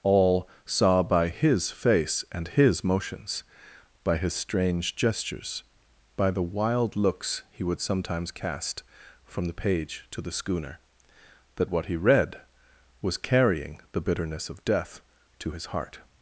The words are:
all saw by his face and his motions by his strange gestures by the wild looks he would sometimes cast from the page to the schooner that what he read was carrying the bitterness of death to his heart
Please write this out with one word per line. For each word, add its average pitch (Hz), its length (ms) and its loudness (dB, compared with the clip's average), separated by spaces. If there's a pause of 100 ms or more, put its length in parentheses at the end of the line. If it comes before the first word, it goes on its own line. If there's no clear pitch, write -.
all 95 460 4 (160)
saw 92 380 4
by 87 260 2
his 117 420 0
face 90 600 0
and 85 160 -6
his 131 360 4
motions 95 600 -4 (600)
by 85 140 2
his 85 160 -2
strange 90 640 -2
gestures - 680 -4 (520)
by 95 140 2
the 92 120 -2
wild 107 540 0
looks - 540 0
he - 140 -8
would 87 160 0
sometimes 90 500 -4
cast - 520 -8 (420)
from - 220 -4
the 82 80 -4
page 87 580 -2
to - 100 -8
the 82 100 -6
schooner 80 480 -6 (760)
that - 140 0
what 85 160 0
he 85 100 -2
read 92 460 4 (600)
was 92 160 -2
carrying 82 600 2 (120)
the 92 80 0
bitterness 82 500 -2
of - 140 -14
death 95 360 0 (380)
to - 120 -6
his 82 160 -10
heart - 340 -8 (220)